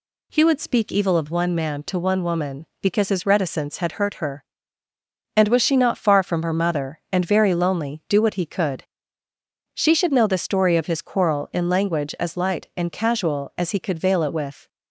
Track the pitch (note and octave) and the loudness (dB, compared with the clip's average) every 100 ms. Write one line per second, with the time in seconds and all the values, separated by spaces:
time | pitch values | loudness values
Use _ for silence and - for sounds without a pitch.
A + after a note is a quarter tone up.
0 | _ _ _ - D#4+ D4+ - A#3+ G#3+ G3 | _ _ _ 2 4 2 0 0 0 0
1 | G3 F3 C#3+ F3 F3 E3+ D#3+ C#3+ - F#3 | 2 0 0 -2 0 -2 -2 -4 -4 -4
2 | F3+ F#3+ F3 E3 C#3+ C3+ - _ F#3+ - | 0 -2 -2 -2 -4 -8 -14 _ -2 0
3 | G3+ F#3+ - G#3 F3+ - D3 - E3+ - | -2 -2 2 0 0 -4 -6 -4 -6 -2
4 | G3+ - D3+ C#3 _ _ _ _ _ _ | -4 -4 -8 -8 _ _ _ _ _ _
5 | _ _ _ - G#3 A#3+ - C4+ B3 - | _ _ _ 2 4 4 2 2 2 0
6 | - G3+ F3+ E3 E3 E3 E3+ D#3 C3+ D#3 | 2 2 2 -4 -2 0 0 -2 -6 -10
7 | _ F#3 F3 G#3+ G#3 E3+ F3+ F3+ C#3+ D3+ | _ -2 2 4 4 2 0 0 -4 -8
8 | _ G#3 A3 F#3+ E3 - D#3 C3 _ _ | _ 2 2 -2 -6 -2 -2 -2 _ _
9 | _ _ _ _ _ _ _ - - D#4+ | _ _ _ _ _ _ _ -2 2 2
10 | E4+ C4 G#3+ F#3+ - F#3+ F#3 E3+ D#3+ E3 | 2 2 2 0 -2 0 2 2 0 -6
11 | - G3 F3 D3 - F3+ F3 F#3 G3+ D#3+ | -4 -2 0 0 -4 -2 0 0 0 -2
12 | D3 - E3+ - F#3 F3 - - F3 - | -4 -6 -6 -2 -4 -4 -6 -6 -6 -2
13 | A3+ A#3 E3+ C#3+ C#3 - E3+ G3 - E3 | -2 0 -2 -2 -6 -6 -4 -2 -4 -2
14 | F#3 F#3+ D3+ E3 C#3+ - _ _ _ | 0 2 0 -2 -6 -10 _ _ _